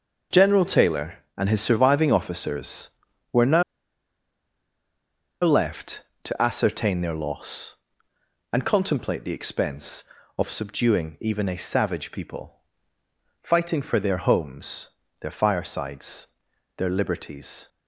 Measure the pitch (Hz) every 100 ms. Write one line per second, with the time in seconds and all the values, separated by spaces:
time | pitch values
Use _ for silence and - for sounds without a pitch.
0 | _ _ _ 175 196 202 170 139 95 76
1 | 78 - _ - 98 107 - 110 131 143
2 | 156 101 - 85 78 73 67 - - _
3 | _ _ _ 120 120 165 180 _ _ _
4 | _ _ _ _ _ _ _ _ _ _
5 | _ _ _ _ 170 131 76 - - -
6 | _ _ - - 120 - 110 - 107 90
7 | 87 80 76 73 - - - - _ _
8 | _ _ _ _ _ 123 - 196 190 135
9 | - 85 87 82 - - 87 71 - -
10 | - - _ - - - 104 - 120 98
11 | 80 80 110 104 101 90 - 131 104 87
12 | - - 82 73 78 _ _ _ _ _
13 | _ _ _ _ - 170 170 151 - 110
14 | 98 90 - 101 73 67 - - - _
15 | _ _ 80 - 107 92 85 - 69 69
16 | - - - _ _ _ _ - 92 92
17 | 95 85 - 73 - - - _